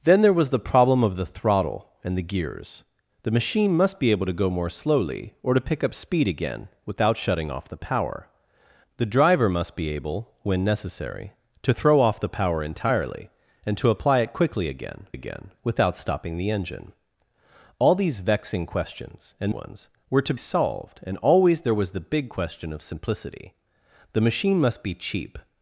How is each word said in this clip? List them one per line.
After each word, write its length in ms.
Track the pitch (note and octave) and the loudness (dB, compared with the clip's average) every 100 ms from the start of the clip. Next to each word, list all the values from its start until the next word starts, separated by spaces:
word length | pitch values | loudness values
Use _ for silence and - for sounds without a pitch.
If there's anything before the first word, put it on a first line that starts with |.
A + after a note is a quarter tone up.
Then 180 | E3 G3 | 6 6
there 120 | G#3+ | 6
was 160 | F3 C#3 | 4 2
the 100 | B2+ | 0
problem 440 | - C3 B2 C3 | 4 4 6 6
of 120 | A2 | 4
the 120 | F#2 F2+ | 0 -6
throttle, 600 | - A2 G2 D#2+ G1+ - _ | -2 2 2 2 -6 -14 _
and 140 | F2+ F#2 | -4 -2
the 60 | |
gears. 600 | E2+ F#2+ D2+ G1+ - - _ _ _ _ | -2 -4 -4 -8 -14 -20 _ _ _ _
The 160 | A#2 A#2 | 0 2
machine 400 | - G#3+ G#3 E3+ | 2 2 4 4
must 220 | F#3+ - | 2 2
be 100 | A#2+ | 2
able 160 | G2 | 2
to 160 | F#2 F2 | 0 0
go 80 | F#2+ | 0
more 200 | F2+ E2+ | 0 -4
slowly, 640 | - D3 D3 E2 G#1+ - _ | -4 0 0 0 -6 -10 _
or 100 | C3 | 0
to 80 | B2+ | 0
pick 220 | - D#3 | 0 -4
up 100 | C3+ | -4
speed 340 | - - F3 A2+ | -4 -4 0 0
again, 420 | D#2 D2+ A1 - _ - | 0 -6 -6 -12 _ -12
without 300 | - G#2+ A2+ | 0 2 2
shutting 340 | - E2+ D#2 | -2 -2 -2
off 180 | C2 - | -6 -10
the 80 | F2+ | -14
power. 500 | - B2+ D#2 - - _ _ _ _ _ _ - | -4 -2 -2 -6 -14 _ _ _ _ _ _ -6
The 80 | |
driver 420 | A2+ A#2+ D#3+ F3 A2 | 0 4 4 4 4
must 280 | F2 E2+ | 2 -2
be 140 | - D#2 | -4 -4
able, 440 | D2+ D2+ F2 A#2 _ | -4 -4 -6 -8 _
when 220 | G2+ F#2 | -2 0
necessary, 680 | G2 G#2+ G2 - C2 G1+ - _ _ _ | 0 -2 -4 -8 -10 -8 -14 _ _ _
to 120 | - | -2
throw 260 | A#2+ D3+ D3+ | 2 4 4
off 200 | A#2 - | 4 0
the 100 | F#2+ | -6
power 340 | - F#2 D#2+ | -2 -2 0
entirely, 640 | D2+ D#2+ C#3 A#2 C2 G1+ - _ _ _ | -4 -4 -2 -2 -2 -8 -16 _ _ _
and 140 | - G#2 | -6 0
to 140 | A#2 | 0
apply 300 | G#2 C#3+ C3 | 2 2 2
it 120 | A2+ | 0
quickly 340 | - E3 A2 D#2+ | 0 -2 0 -4
again 400 | C2+ G1+ G1+ - | -6 -10 -12 -16
again, 420 | B1+ - G1+ - _ | -14 -12 -12 -16 _
without 340 | A#2+ - F#2 - | -4 0 0 0
stopping 400 | - C#2+ E2+ E2+ | -6 -6 -6 -4
the 140 | G2 | -2
engine. 420 | G#2+ E2+ G1+ G1+ _ _ _ _ _ _ _ _ _ | -2 -4 -10 -14 _ _ _ _ _ _ _ _ _
All 160 | C3+ | 2
these 240 | F3+ F#3+ G#2+ | 4 0 -2
vexing 480 | F#2 G#2 - F#2 E2 | 0 0 -2 -4 -2
questions, 680 | F#2+ E2 - - - - _ | -4 -4 -10 -16 -16 -20 _
and 140 | G#2 | -4
ones, 400 | - G1+ - - _ _ | -4 -8 -16 -20 _ _
were 100 | C3 | -2
to 120 | C3+ B2+ | 0 -6
solved, 640 | - F3+ G#2+ G1+ - - | -2 -2 0 -4 -12 -14
and 140 | - F#2+ | -10 -2
always 440 | B2 F3+ F#3 D#3+ | 4 6 4 2
there 120 | B2+ | 0
was 180 | G#2+ F#2 | 0 0
the 80 | F#2+ | -4
big 300 | E2 D3+ B2+ | -4 -4 -4
question 420 | - E2+ - E2 | -6 -6 -6 -10
of 100 | D2+ | -10
simplicity. 720 | - D#2+ - G#2 - - - _ _ _ _ _ _ | -10 -8 -4 -6 -6 -14 -20 _ _ _ _ _ _
The 80 | A2 | 2
machine 380 | A2+ - G3 F#3+ | 2 2 2 2
must 220 | C3 - | 2 0
be 140 | G2+ E2+ | -8 -8
cheap. 420 | - F2 B1 - _ _ | -6 -6 -8 -14 _ _